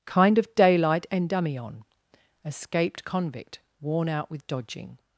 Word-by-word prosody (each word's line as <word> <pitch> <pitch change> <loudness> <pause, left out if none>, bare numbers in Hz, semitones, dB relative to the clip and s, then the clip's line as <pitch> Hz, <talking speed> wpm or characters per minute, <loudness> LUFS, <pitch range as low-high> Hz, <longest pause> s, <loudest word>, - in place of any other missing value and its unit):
"Kind 195 +4 +5
of 225 0 -2
daylight 175 -5 +5
Endymion." 165 - -3 0.6
"Escaped 170 +4 -4
convict, 165 -10 -7 0.2
worn 160 +3 -2
out 150 0 -4
with 150 -3 -12
dodging." 115 - -9
165 Hz, 115 wpm, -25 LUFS, 145-185 Hz, 0.6 s, Kind